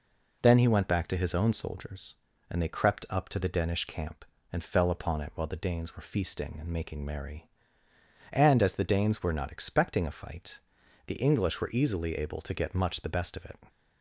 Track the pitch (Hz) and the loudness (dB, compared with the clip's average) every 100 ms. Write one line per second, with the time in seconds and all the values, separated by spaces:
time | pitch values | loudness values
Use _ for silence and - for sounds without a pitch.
0 | _ _ _ _ 120 123 123 104 95 87 | _ _ _ _ 8 8 8 4 4 0
1 | 82 87 90 87 110 107 - - - 92 | 0 -2 0 2 2 0 -4 -8 -10 -10
2 | - - _ _ _ 87 82 - 104 - | -12 -14 _ _ _ -2 -2 2 0 0
3 | - 95 - 98 92 85 82 85 - - | -4 -6 -4 -4 -2 0 0 -2 -4 -8
4 | 78 - - _ _ 87 - 92 87 85 | -8 -12 -20 _ _ -8 0 2 2 0
5 | - 78 73 - 78 80 95 85 82 - | -2 -2 -4 -6 -6 -4 -4 -4 -6 -10
6 | - 104 87 - 73 78 80 82 78 73 | -6 -4 -4 -4 -6 -6 -4 -4 -4 -6
7 | 73 73 71 76 _ _ _ _ _ _ | -6 -6 -8 -12 _ _ _ _ _ _
8 | _ _ - - 151 127 98 - 92 98 | _ _ -6 4 6 6 4 2 2 2
9 | 107 107 87 78 67 - - - 175 101 | 2 0 0 -2 -4 -4 0 2 2 0
10 | 78 - - 82 - - _ _ _ _ | -2 -6 -14 -12 -14 -16 _ _ _ _
11 | - - 139 143 92 - - 120 139 95 | -10 -2 2 4 2 0 -4 0 0 0
12 | 82 80 76 82 - 90 78 92 90 - | -2 -2 -4 -6 -6 -4 -2 0 0 -2
13 | 78 87 85 - - - - _ _ _ | -4 -4 -4 -8 -14 -18 -20 _ _ _